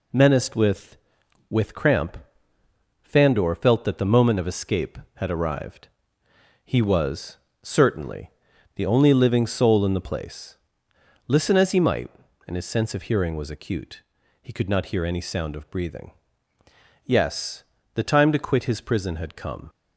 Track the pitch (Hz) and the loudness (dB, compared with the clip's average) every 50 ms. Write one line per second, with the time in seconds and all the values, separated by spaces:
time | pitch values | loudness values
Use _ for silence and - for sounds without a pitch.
0 | _ _ - 123 139 139 139 127 - - - 113 110 104 95 - - - - _ | _ _ 4 4 6 6 6 4 2 -2 0 2 2 2 2 -2 -8 -20 -20 _
1 | _ _ _ _ _ _ _ _ _ _ 107 110 104 - - - - 151 135 85 | _ _ _ _ _ _ _ _ _ _ -2 -2 -2 -2 -8 0 2 2 2 2
2 | 73 87 - - - _ _ _ _ _ _ _ _ _ _ _ _ _ _ _ | 0 -4 -8 -16 -20 _ _ _ _ _ _ _ _ _ _ _ _ _ _ _
3 | _ _ - 147 143 139 127 104 92 85 85 - - 127 117 113 - 107 92 - | _ _ 2 4 4 4 4 2 0 0 -2 2 2 2 2 2 0 -4 -4 -2
4 | 101 95 113 123 123 120 110 95 82 90 90 - - - 113 90 71 - _ - | 0 4 4 4 4 4 2 0 -2 -4 -6 -8 -4 -2 -2 -2 -2 -4 _ -18
5 | - _ _ - 98 87 87 82 82 80 73 - - - - - - _ _ _ | -20 _ _ -8 -6 -4 -4 -2 -2 -4 -4 -6 -10 -14 -16 -20 -20 _ _ _
6 | _ _ _ _ _ _ _ _ _ _ _ _ _ _ 131 123 110 98 98 85 | _ _ _ _ _ _ _ _ _ _ _ _ _ _ 0 0 2 2 2 0
7 | 76 67 76 - - - - _ _ _ _ _ _ - - - 139 123 - - | 0 -2 -4 -8 -12 -16 -20 _ _ _ _ _ _ -4 2 4 4 4 2 -4
8 | 71 62 50 50 - _ _ _ _ _ _ _ _ _ _ - 98 87 110 131 | -12 -10 -12 -14 -16 _ _ _ _ _ _ _ _ _ _ -6 -2 0 2 4
9 | 147 147 139 127 127 123 120 120 117 113 - - 127 113 110 104 101 98 95 92 | 6 6 6 4 4 2 2 0 0 -2 0 2 4 4 4 4 2 0 -2 -2
10 | - - - - - - - - - - - _ _ _ _ _ _ _ _ _ | -4 -6 -8 -8 -8 -12 -14 -18 -20 -20 -20 _ _ _ _ _ _ _ _ _
11 | _ _ _ _ _ - 123 156 - - 196 190 190 185 - 185 170 120 76 58 | _ _ _ _ _ 0 0 0 2 4 4 4 4 4 2 2 2 2 0 -2
12 | 62 - _ - _ _ _ _ _ - 87 90 - - - 117 110 - - 95 | -6 -10 _ -20 _ _ _ _ _ -8 -6 -6 -6 -2 -2 -2 -2 -2 -4 -10
13 | - - 117 101 90 82 80 78 76 73 - - - - 98 73 - _ - - | -4 -2 0 0 0 0 -2 -6 -6 -8 -10 -14 -8 -6 -6 -6 -6 _ -20 -20
14 | _ _ _ _ _ _ _ _ _ - 110 - 107 85 101 95 87 - - 92 | _ _ _ _ _ _ _ _ _ -16 -6 -6 -4 0 0 -2 -2 -2 -4 -2
15 | 82 85 90 87 - - - 92 80 76 73 76 78 _ - 92 87 82 - - | -2 -2 -4 -4 -6 -6 -6 -6 -6 -6 -8 -10 -14 _ -6 -6 -6 -6 -8 -12
16 | - - _ _ _ _ _ _ _ _ _ _ _ _ _ _ _ _ _ _ | -16 -18 _ _ _ _ _ _ _ _ _ _ _ _ _ _ _ _ _ _
17 | _ - 127 110 82 71 - - - - - - _ _ _ _ _ _ _ 113 | _ 0 2 2 2 0 -4 -8 -10 -10 -12 -14 _ _ _ _ _ _ _ -6
18 | - - 151 147 147 151 151 143 - - - 123 - - 110 - - - 120 107 | -4 0 2 2 2 2 0 -2 -2 -2 -2 -2 0 -2 -6 -6 -4 -4 -4 -2
19 | 95 95 85 80 80 76 - - - 87 58 50 - 78 _ _ _ _ _ | -2 -4 -6 -6 -8 -10 -12 -10 -10 -10 -10 -10 -14 -20 _ _ _ _ _